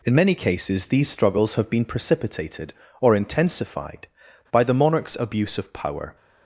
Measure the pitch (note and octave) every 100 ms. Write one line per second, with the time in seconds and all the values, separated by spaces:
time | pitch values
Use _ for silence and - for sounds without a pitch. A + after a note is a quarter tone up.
0 | - C3 F#3+ F3+ G2+ F2+ - F#2+ - C3
1 | C#3+ - G#2 G2+ G#2+ - G#2+ A#2 A#2 A#2+
2 | - D#3+ G#2+ - D#2+ - D#2 - - _
3 | B2 G#2 G2+ - E3+ - - - D2 -
4 | - _ - _ _ A#2 A#2+ B2+ D3+ D#3+
5 | - - A#2 G#2+ G#2 - - - D2+ D2
6 | D2 - _ _